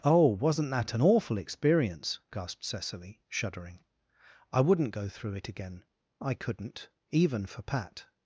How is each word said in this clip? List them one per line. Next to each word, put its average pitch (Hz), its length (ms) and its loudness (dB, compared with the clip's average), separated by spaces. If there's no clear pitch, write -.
"Oh, 160 240 8
wasn't 139 440 2
that 123 220 -2
an 113 80 0
awful 180 360 4
experience?" 110 800 0
gasped - 320 -10
Cecily, 95 680 -10
shuddering. 87 520 -8
"I 131 100 2
wouldn't 151 320 4
go 104 140 -6
through 101 260 -8
it 98 140 -8
again 92 380 -10
I 135 140 -4
couldn't, - 560 -8
even 143 360 2
for - 160 -12
Pat." - 440 -6